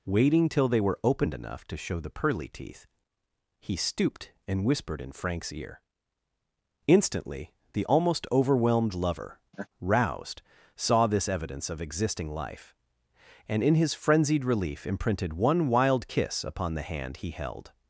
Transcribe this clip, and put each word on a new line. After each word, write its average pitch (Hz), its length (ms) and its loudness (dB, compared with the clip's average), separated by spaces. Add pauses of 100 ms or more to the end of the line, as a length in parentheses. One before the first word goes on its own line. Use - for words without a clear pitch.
Waiting 147 440 4
till 135 180 2
they 117 140 4
were 98 220 2
opened 107 320 2
enough 58 300 -10
to 82 120 -8
show 87 220 -4
the 76 100 -8
pearly 98 380 -2
teeth, - 400 -16 (720)
he - 160 -4
stooped - 560 -4 (160)
and 98 180 -2
whispered 113 340 -2
in 65 120 -10
Frank's 87 420 -6
ear. - 280 -12 (1040)
Instantly 87 680 2 (200)
the 104 120 -2
almost 165 480 2
overwhelmed 117 600 4
lover, 87 460 -4 (420)
roused, 92 600 -2 (340)
saw 117 300 4
this 101 220 0
evidence 78 420 -4
of 80 100 -6
existing 82 500 -4
life, 76 440 -10 (760)
and 107 140 0
in 151 140 6
his 156 180 2
frenzied 151 520 2
relief 95 400 -2
imprinted 92 480 -2
one 143 340 2
wild 127 400 2
kiss - 400 -4
upon 85 300 -4
the 76 80 -4
hand 67 340 -8
he 87 140 -8
held. 60 420 -10 (160)